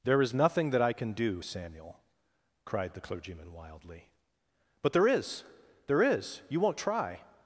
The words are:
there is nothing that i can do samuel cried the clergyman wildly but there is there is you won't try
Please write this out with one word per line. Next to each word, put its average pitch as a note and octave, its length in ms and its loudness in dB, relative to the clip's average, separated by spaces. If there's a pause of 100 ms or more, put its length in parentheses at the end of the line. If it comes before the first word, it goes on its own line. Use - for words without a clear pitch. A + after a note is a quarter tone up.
there C#3 180 6
is A#2+ 120 2
nothing D3+ 380 2
that B2+ 100 4
i A#2+ 120 4
can A2+ 200 -4
do G2 300 -2
samuel E2 600 -12 (640)
cried F#2 280 -2
the F#2+ 80 -10
clergyman E2+ 540 -10
wildly E2 580 -16 (720)
but D3 100 0
there F#3+ 160 6
is - 360 0 (420)
there D3 160 4
is F#3+ 460 0
you D#3+ 120 -2
won't G3 160 2
try D3+ 460 -4 (220)